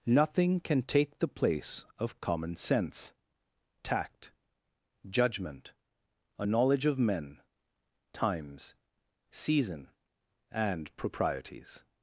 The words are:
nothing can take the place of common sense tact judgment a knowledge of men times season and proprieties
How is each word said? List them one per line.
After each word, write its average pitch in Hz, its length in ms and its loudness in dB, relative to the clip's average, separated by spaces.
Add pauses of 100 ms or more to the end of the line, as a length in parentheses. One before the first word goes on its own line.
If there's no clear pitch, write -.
nothing 170 540 4
can 143 220 0
take 147 380 0
the 165 80 2
place - 580 -2 (140)
of - 220 -4
common 82 340 -2
sense - 580 -2 (720)
tact - 480 -6 (760)
judgment 98 680 -2 (640)
a 104 60 -2
knowledge 127 400 4
of 147 120 2
men 87 440 0 (720)
times 78 640 -4 (540)
season 101 600 -2 (640)
and 98 440 -4
proprieties - 880 -6 (200)